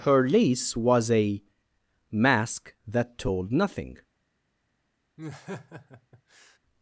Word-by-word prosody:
Her 135 -2 +4
lace 130 - +2
was 120 -1 +2
a 105 -2 +1 0.7
mask 110 0 +1
that 120 +2 -3
told 95 +1 -5
nothing. 130 - -2
120 Hz, 70 wpm, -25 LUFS, 105-130 Hz, 0.7 s, Her